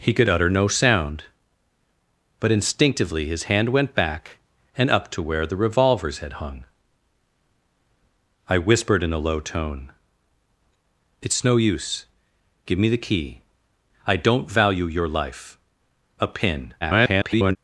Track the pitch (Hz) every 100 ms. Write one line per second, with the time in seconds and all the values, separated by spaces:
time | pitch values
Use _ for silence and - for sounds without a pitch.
0 | - 117 110 87 87 95 101 - 135 104
1 | 73 76 - _ _ _ _ _ _ _
2 | _ _ _ _ 110 107 - - 147 -
3 | 90 80 76 82 - 101 113 135 135 -
4 | 82 76 - - _ _ _ - 131 104
5 | - - 78 80 80 95 110 127 131 113
6 | 76 71 73 - 76 65 - _ _ _
7 | _ _ _ _ _ _ _ _ _ _
8 | _ _ _ _ - 92 87 117 - 98
9 | 85 80 80 78 - 85 78 69 67 _
10 | _ _ _ _ _ _ _ _ _ _
11 | _ _ 113 - 127 120 110 85 - -
12 | - _ _ _ _ _ - 90 110 117
13 | - 98 67 62 _ _ _ _ _ _
14 | - 95 117 127 - 107 101 95 87 82
15 | 85 78 69 - - - _ _ _ _
16 | _ _ 104 - 101 73 64 - 80 98
17 | 120 98 - 110 95 98